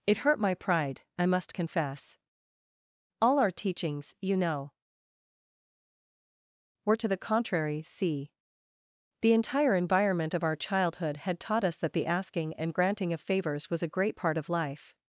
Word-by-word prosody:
It 210 0 +5
hurt 295 +6 +3
my 200 -3 +2
pride, 165 -7 -1 0.2
I 175 - +2
must 180 0 +1
confess. 160 -5 -3 1.0
All 255 +5 +6
our 210 -8 +4
teachings, 165 -6 -3
you 190 0 +1
know, 150 -6 -1 2.1
were 215 +1 +5
to 225 -1 0
the 195 - +1
contrary; 175 -9 -1
see 155 -4 -3 0.9
the 225 0 +6
entire 265 +2 +3
environment 180 -2 +2
of 175 - -1
our 160 -1 +1
childhood 170 -4 -1
had 175 +2 -3
taught 220 0 0
us 170 -5 +1
that 165 - -3
the - - 0
asking 170 -3 -2
and 165 +1 -3
granting 185 0 +1
of 160 - -4
favors 170 -4 -2
was 170 0 -2
a - - +1
great 190 +6 -1
part 165 -3 0
of 155 - -5
life. 160 -5 -3
175 Hz, 155 wpm, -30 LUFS, 160-195 Hz, 2.1 s, All